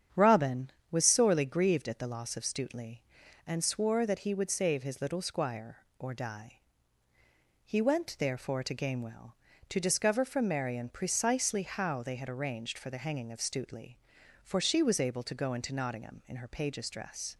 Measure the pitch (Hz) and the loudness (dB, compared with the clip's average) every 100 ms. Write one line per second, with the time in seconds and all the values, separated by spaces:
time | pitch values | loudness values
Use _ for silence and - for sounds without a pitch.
0 | _ - 208 214 139 127 131 _ _ 165 | _ 6 8 8 6 -2 -6 _ _ 4
1 | - - 226 165 135 165 190 165 - 113 | 6 8 8 6 4 4 4 4 0 -6
2 | 123 117 117 - - - 123 123 117 117 | -6 -6 -6 -6 -4 -4 -4 -6 -10 -14
3 | _ - - - - 165 - - 214 226 | _ -20 -20 -20 -6 -2 0 0 2 2
4 | 226 190 208 196 190 - 185 139 135 127 | 2 0 -2 -2 -2 2 2 2 -2 -4
5 | 143 175 - - 139 110 113 - _ _ | -4 -2 -4 -2 -2 -4 -10 -18 _ _
6 | 127 120 120 107 110 - _ _ _ _ | -8 -6 -6 -8 -14 -20 _ _ _ _
7 | _ _ _ _ _ _ _ 214 226 311 | _ _ _ _ _ _ _ 2 4 2
8 | 330 - 139 127 - 131 127 131 139 127 | -2 -2 -2 0 -4 -4 -4 -4 -2 -2
9 | 113 113 117 _ _ - - 196 180 - | -6 -10 -18 _ _ -20 -6 -2 0 2
10 | 214 214 262 277 220 147 131 123 120 - | 2 2 0 0 2 0 0 -4 -6 -6
11 | 185 - 226 254 - 208 180 - 185 135 | -2 0 2 2 0 -2 -4 -2 -2 -2
12 | 120 127 131 123 143 113 117 - 131 127 | -4 -6 -6 -4 -4 -4 -8 -8 -8 -6
13 | 151 147 117 113 - 135 117 113 113 - | -4 -4 -6 -6 -4 -4 -6 -10 -14 -20
14 | _ - - - - 190 - 330 285 196 | _ -20 -20 -20 -4 0 2 4 4 4
15 | 127 123 123 127 135 123 123 135 127 113 | 0 -2 -8 -2 -2 -2 -4 -4 -4 -6
16 | 113 123 - 123 120 - 147 131 - - | -12 -16 -12 -10 -10 -4 -4 -4 -8 -10
17 | - - - | -12 -10 -10